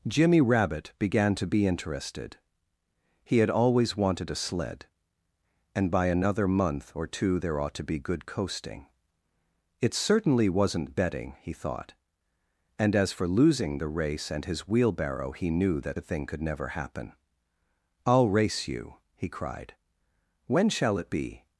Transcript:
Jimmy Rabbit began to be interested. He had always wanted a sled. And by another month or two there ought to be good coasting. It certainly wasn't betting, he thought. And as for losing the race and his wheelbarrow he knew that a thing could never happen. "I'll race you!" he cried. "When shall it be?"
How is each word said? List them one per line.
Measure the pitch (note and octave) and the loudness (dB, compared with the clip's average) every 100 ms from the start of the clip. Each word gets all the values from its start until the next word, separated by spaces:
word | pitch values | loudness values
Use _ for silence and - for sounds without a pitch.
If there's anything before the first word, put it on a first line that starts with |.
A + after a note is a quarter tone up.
| A#2+ | -2
Jimmy | B2+ E3 E3+ | 2 6 6
Rabbit | A#2 A#2+ F#2+ D2+ - _ | 6 4 2 -2 -10 _
began | G2+ A2 G#2 | 0 2 2
to | F#2+ | 2
be | F2+ G#2+ G2+ | 0 2 2
interested. | E2+ E2+ C#2 - - A#1 - _ _ _ _ _ _ _ _ | 0 -4 -8 -8 -10 -12 -16 _ _ _ _ _ _ _ _
He | _ A#2+ | _ 4
had | G#2+ | 4
always | F#2+ B2 B2 A2 | 4 4 4 2
wanted | G2+ G2 F2+ F2 | 2 0 0 -4
a | |
sled. | - - F2+ B1+ - - _ _ _ _ _ _ _ _ | -6 -4 -4 -6 -8 -18 _ _ _ _ _ _ _ _
And | G2+ F#2+ | -2 2
by | F#2 F2+ | 2 2
another | F2 G2 G2+ F#2+ | 2 2 0 2
month | F#2+ F2+ C#2+ - | 2 0 -2 -8
or | D#2+ | -10
two | D#2+ - G2+ F2+ | -8 -2 0 0
there | E2 D2 | -2 -4
ought | D2 | -4
to | - | -6
be | D#2 D#2 | -6 -6
good | C2+ E2+ | -4 -6
coasting. | - - F#2+ - - G#1+ - _ _ _ _ _ _ _ _ _ | -6 -6 -6 -6 -10 -14 -18 _ _ _ _ _ _ _ _ _
It | A#2 | -4
certainly | - - A3 E3 B2 G#2 | -2 0 2 4 2 2
wasn't | F2+ G2+ F2+ C#2 | 2 0 0 -4
betting, | E2 F2 C2 B1+ - | -2 -2 -4 -10 -12
he | - | -12
thought. | D#2+ D2+ B1 - _ _ _ _ _ _ _ _ - | -8 -8 -8 -12 _ _ _ _ _ _ _ _ 0
And | G#2 | 2
as | G2+ F#2+ | 4 0
for | - F2 | -2 0
losing | G2 D#3 C3+ E2+ C#2+ | 4 4 4 -2 -4
the | D2+ | -4
race | D#2+ D2+ D2 - | -2 -2 -4 -6
and | D2+ | -6
his | - E2 - | -4 -8 0
wheelbarrow | A#2 A#2+ D#2+ D2+ C2 C2+ | 2 2 0 -4 -4 -8
he | C2+ F2 | -4 -2
knew | E2 F#2+ D2+ | 2 2 0
that | C#2+ C#2+ | -4 -8
a | |
thing | - E2 C#2 | -6 -6 -6
could | D2+ | -6
never | D#2+ D2 C2+ | -4 -4 -6
happen. | - C#2+ - A1+ _ _ _ _ _ _ _ _ _ | -8 -8 -10 -14 _ _ _ _ _ _ _ _ _
"I'll | - B2+ A#2+ | 2 4 4
race | G2+ G#2+ - - | 2 0 -2 -8
you!" | A#1+ - - _ _ | -8 -10 -18 _ _
he | F2+ | -10
cried. | - C2+ C#2+ - _ _ _ _ _ _ _ | -8 -10 -10 -16 _ _ _ _ _ _ _
"When | - C#3 G#3 | -2 2 2
shall | - B2 G2+ | 2 0 -2
it | - | -2
be?" | E2 B1+ G#1+ _ | -4 -4 -10 _